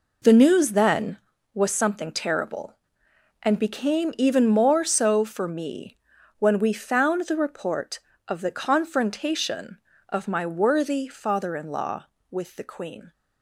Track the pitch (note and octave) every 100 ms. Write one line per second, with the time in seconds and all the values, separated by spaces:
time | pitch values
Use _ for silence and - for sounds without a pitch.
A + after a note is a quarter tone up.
0 | _ _ A#3 A3+ C#4+ F#4 C#4+ G3+ G#3+ D#3+
1 | - F#3+ _ _ _ G3+ G3 - G#3+ G3+
2 | D#3+ - F3 D#3 - - - _ _ _
3 | _ _ _ _ A3 G#3+ G#3+ - C4+ D#4
4 | E4 - C4 C4 A#3 G#3+ A#3+ D#4 D#4 -
5 | A3 G#3+ A3 - F3 E3 D#3 - - _
6 | _ _ _ _ G#3 G#3 A3 G#3 - B3
7 | D4 F4 E4+ D#4+ D4 - F#3 D3 - -
8 | _ _ - E3+ F3+ - - D4 E4 C4+
9 | A3 - D4+ D#4+ - - - - _ _
10 | _ F#3+ F#3+ F3 E3+ E3+ G#3+ D4+ D4 C#4
11 | C4 - G#3+ G3+ F#3 D#3+ D3+ C#3+ - -
12 | - _ _ F#3 F3+ - - - E3+ -
13 | F3 _ _ _